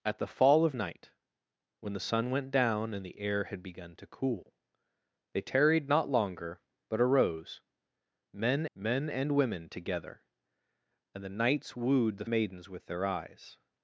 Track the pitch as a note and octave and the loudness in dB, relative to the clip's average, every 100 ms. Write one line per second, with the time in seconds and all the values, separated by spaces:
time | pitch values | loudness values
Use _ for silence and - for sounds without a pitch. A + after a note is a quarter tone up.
0 | G#2+ - G2+ - C3 D#3 D#3+ B2+ F2+ - | -2 -2 -6 4 6 6 4 0 -6 -6
1 | - _ _ _ _ _ _ _ G#2+ G2 | -20 _ _ _ _ _ _ _ -6 -6
2 | - A2+ B2 C3+ C3+ C3+ A#2+ G#2+ A2+ G2+ | 0 0 0 -2 0 2 2 2 -2 -4
3 | F#2+ - G2+ G2+ G2 F#2 F2+ F2 F2 F2 | -8 -6 -2 -2 -2 -6 -10 -12 -14 -16
4 | - - C3+ G#2 - _ _ _ _ _ | -18 -4 -2 -2 -8 _ _ _ _ _
5 | _ _ _ G2 - C3 D3+ D#3+ C#3 D3 | _ _ _ -6 0 4 4 4 2 0
6 | - C3 G2+ F2+ E2+ F2+ _ _ _ A2 | 4 2 0 -4 -8 -10 _ _ _ 2
7 | B2 C3+ G2+ D#2+ E2 - _ _ _ _ | 4 6 4 0 -8 -16 _ _ _ _
8 | _ _ _ - A2+ C#3 D#3+ - G#2 B2+ | _ _ _ -4 0 0 -4 -4 -2 -2
9 | D3+ A#2 D3 C#3+ B2+ F2+ E2 - F2+ F2+ | -2 -4 0 2 2 -2 -8 -10 -4 -4
10 | D#2+ - _ _ _ _ _ _ _ _ | -4 -16 _ _ _ _ _ _ _ _
11 | _ G2+ G2 G2+ A#2+ C#3+ - B2+ A#2+ C3+ | _ -12 -8 0 2 0 -4 -4 2 2
12 | A2+ G2+ A2 A2+ G#2 F2+ F2+ F#2 - F2+ | 2 -2 -2 0 0 -4 -12 -12 -6 -2
13 | G2 F2+ D#2+ - - - _ _ | 0 -2 -6 -16 -20 -20 _ _